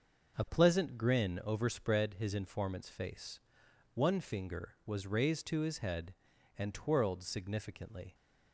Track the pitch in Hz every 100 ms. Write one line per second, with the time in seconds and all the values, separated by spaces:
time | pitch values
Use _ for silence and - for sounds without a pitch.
0 | _ _ _ - 104 - 175 175 175 110
1 | 113 127 98 87 107 107 117 - - 107
2 | 107 95 107 101 95 - 98 92 - -
3 | 92 92 - - _ _ - _ _ -
4 | 151 190 - 101 92 85 87 - - 104
5 | 95 107 143 160 - 160 156 151 101 85
6 | 87 - _ _ _ - 104 - - 151
7 | 104 90 90 110 92 107 - - 87 113
8 | 92 - _ _ _